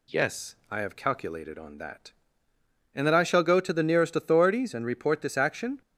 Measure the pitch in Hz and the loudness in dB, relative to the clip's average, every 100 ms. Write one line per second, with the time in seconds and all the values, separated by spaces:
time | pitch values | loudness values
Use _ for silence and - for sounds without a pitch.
0 | _ 151 135 - - - _ 104 101 - | _ -2 -2 -4 -14 -18 _ -6 -6 -4
1 | 135 127 92 80 78 78 78 73 80 - | -4 -4 -6 -10 -12 -14 -16 -14 -14 -14
2 | - _ _ _ _ _ _ _ _ - | -20 _ _ _ _ _ _ _ _ -4
3 | 147 165 170 180 160 180 180 165 160 170 | 2 2 4 2 4 2 2 -2 2 2
4 | 160 160 - 165 180 233 254 117 117 120 | 2 -2 2 4 4 2 -4 -6 -6 -4
5 | 147 151 143 - 143 - 240 269 _ | -2 -2 -2 0 -2 -2 -8 -8 _